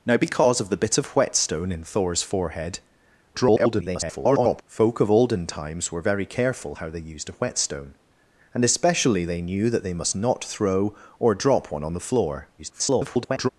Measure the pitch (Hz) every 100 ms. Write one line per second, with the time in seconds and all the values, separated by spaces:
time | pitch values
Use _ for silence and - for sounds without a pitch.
0 | - 120 165 - 123 123 98 95 107 -
1 | - 139 127 - - 80 92 85 80 110
2 | 90 85 - 98 85 85 82 - _ _
3 | _ _ _ - 127 110 - 107 85 87
4 | 82 - 90 135 117 82 _ - 110 117
5 | 107 107 123 107 85 - 76 85 - 85
6 | 101 101 95 - 123 123 71 73 82 85
7 | 80 76 - - 123 - - 71 71 -
8 | _ _ _ _ _ 120 120 - 175 170
9 | 139 95 85 87 87 98 117 113 95 87
10 | 80 95 120 - - - 104 95 104 -
11 | - _ 120 95 139 117 - 76 76 87
12 | - 127 82 67 - _ 76 - - 127
13 | 139 120 117 131 -